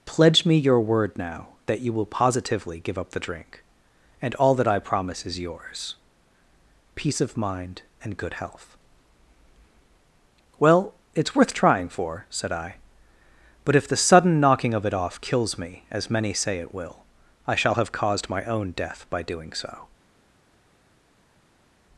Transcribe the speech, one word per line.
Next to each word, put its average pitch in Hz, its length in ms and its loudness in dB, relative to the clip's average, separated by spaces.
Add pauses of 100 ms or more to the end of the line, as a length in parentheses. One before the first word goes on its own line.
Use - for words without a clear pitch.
Pledge 160 400 4
me 160 120 4
your 135 220 4
word 110 380 0
now 85 320 -10 (180)
that 113 140 -2
you 120 120 -4
will 110 120 -2
positively 113 760 -2
give 92 180 -6
up 90 140 -8
the - 80 -6
drink, - 440 -12 (580)
and 123 140 -4
all 135 200 6
that 120 120 2
I 104 120 2
promise 92 460 -4
is 90 140 -8
yours - 560 -10 (960)
peace - 280 -4
of 135 160 -2
mind 92 460 -6 (200)
and 101 140 -10
good 85 160 -8
health." - 440 -14 (1800)
"Well, 170 360 6 (180)
it's - 220 -2
worth 269 180 6
trying 104 340 4
for," 82 420 -6
said - 220 -6
I; 85 260 -8 (880)
"but 143 120 2
if 135 120 4
the 135 100 -2
sudden 175 420 6
knocking 131 340 4
of 104 120 -2
it 101 80 0
off 90 280 -6
kills 120 360 -2
me, 90 320 -14
as 104 200 -8
many 110 240 -2
say 95 260 -4
it 85 140 -12
will, 85 320 -12 (420)
I 120 80 0
shall 110 200 2
have 113 160 0
caused 104 380 -2
my 95 160 -4
own 107 260 -4
death - 400 -8
by 90 100 -2
doing 82 320 -10
so." - 340 -12 (2000)